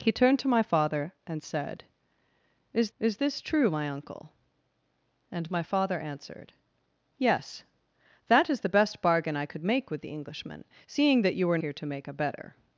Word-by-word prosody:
"He 225 - +5
turned 255 +3 +5
to - - -3
my 235 -3 +5
father 155 -2 0
and 160 -3 -6
said: 150 -2 -6 0.9
'Is 225 -2 +1
is 225 -2 0
this 285 +2 -1
true, 290 - +2
my 150 -1 -2
uncle?' 145 +2 -10 1.0
And 170 -2 -5
my 175 -2 -1
father 190 0 0
answered: 145 -2 -11 0.6
'Yes, - - 0 0.6
that 260 +9 +7
is 275 -7 0
the 195 - -1
best 205 +2 +3
bargain 165 -3 +2
I 145 - -2
could 160 +2 -11
make 245 +7 +1
with 155 - -6
the - - -11
Englishman, 150 0 -10 0.2
seeing 285 -4 +4
that 185 -2 +2
you 185 - +1
were 170 -1 +3
here 155 -3 -3
to 150 - -10
make 140 -1 -7
a - - -7
better. 145 0 -5
170 Hz, 180 wpm, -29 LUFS, 150-225 Hz, 1.0 s, that